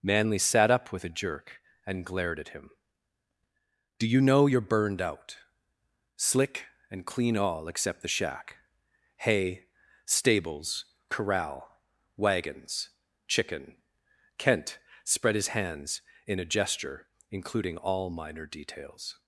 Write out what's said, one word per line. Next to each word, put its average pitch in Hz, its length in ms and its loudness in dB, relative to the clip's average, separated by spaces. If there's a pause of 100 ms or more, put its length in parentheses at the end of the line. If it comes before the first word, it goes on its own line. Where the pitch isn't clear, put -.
Manley 104 360 4
sat 110 320 6
up 123 200 2
with 92 120 -6
a 90 60 -6
jerk 80 520 -8 (240)
and 92 200 -6
glared 87 340 -2
at 76 100 -12
him. - 220 -18 (1300)
"Do 113 80 0
you 123 140 6
know 139 260 8
you're 131 140 4
burned 104 400 2
out, - 360 -6 (800)
slick - 520 0 (220)
and 95 160 -10
clean 120 320 0
all 85 300 0
except - 340 -4
the - 60 -8
shack? - 500 -4 (600)
Hay, 95 500 0 (380)
stables, 82 800 0 (240)
corral, 90 680 -4 (400)
wagons, 87 760 -2 (360)
chicken" 71 540 -4 (560)
Kent - 420 0 (240)
spread - 320 2
his 104 140 -2
hands 80 520 -4 (240)
in 98 140 -2
a 90 60 -4
gesture 82 640 -4 (220)
including 92 460 -4
all 95 320 -2
minor 78 380 -10
details. 73 680 -14 (100)